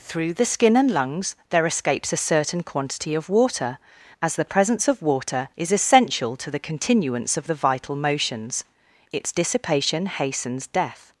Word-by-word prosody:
Through 165 0 -4
the 245 - +2
skin 230 -1 +4
and 260 0 +5
lungs 150 - -2 0.2
there 165 -2 +4
escapes 145 -3 0
a 170 - -1
certain 165 +2 +1
quantity 140 +2 -4
of 160 +1 -4
water, 210 - +2 0.4
as 165 -1 0
the 160 - 0
presence 200 - +2
of 280 -5 +2
water 135 -3 -1
is 170 +3 -4
essential 205 - +4
to 145 - -9
the 145 - -4
continuance 155 - 0
of 165 - -6
the 165 - -1
vital 140 -1 -1
motions, 140 -5 -2 0.5
its - - -3
dissipation 170 - 0
hastens 135 -6 -4
death. - - -3
160 Hz, 160 wpm, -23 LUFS, 140-195 Hz, 0.5 s, and